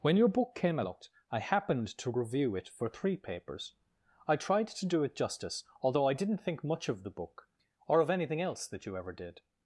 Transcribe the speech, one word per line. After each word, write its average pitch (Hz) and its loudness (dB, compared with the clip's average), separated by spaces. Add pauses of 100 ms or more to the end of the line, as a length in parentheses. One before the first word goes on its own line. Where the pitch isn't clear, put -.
When 160 6
your 233 8
book 247 2
came 170 2
out 90 -4 (200)
I 117 0
happened 131 0 (120)
to 127 -4
review 120 0
it - -4
for - -4
three - -2
papers. - -10 (520)
I 151 4
tried 208 0
to - -8
do 170 4
it 135 -2
justice - -4 (180)
although 135 2
I 139 4
didn't 196 -2
think - -6
much 151 -4
of 98 -6
the 98 -8
book, - -12 (400)
or 160 4
of 151 2
anything 160 0
else 170 -4
that - -10
you 95 -6
ever 90 -8
did. 87 -12 (240)